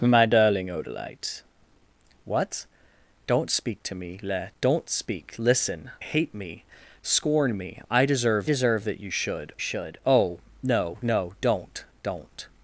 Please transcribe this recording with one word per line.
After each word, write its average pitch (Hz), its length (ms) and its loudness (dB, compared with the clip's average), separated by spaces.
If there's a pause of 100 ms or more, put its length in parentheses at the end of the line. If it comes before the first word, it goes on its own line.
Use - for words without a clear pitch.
"My 120 220 8
darling 110 400 6
Odalite, 60 760 -8 (800)
what?" - 400 -2 (640)
"Don't 127 240 0
speak - 320 -4
to - 100 -8
me, 90 300 -10
Le! 95 260 -4 (100)
Don't 139 300 0
speak! - 480 -6
Listen! 113 600 0
Hate - 380 -4
me! 90 260 -10 (400)
scorn 147 560 0
me! 90 220 -10 (100)
I 127 160 4
deserve 120 420 2
deserve 123 400 2
that 104 160 -4
you 101 120 -8
should 82 480 -6
should. 87 460 -6
Oh, 107 360 4 (220)
no! 101 380 0
no! 104 400 0
Don't! 98 420 -2 (200)
don't! - 420 -10 (180)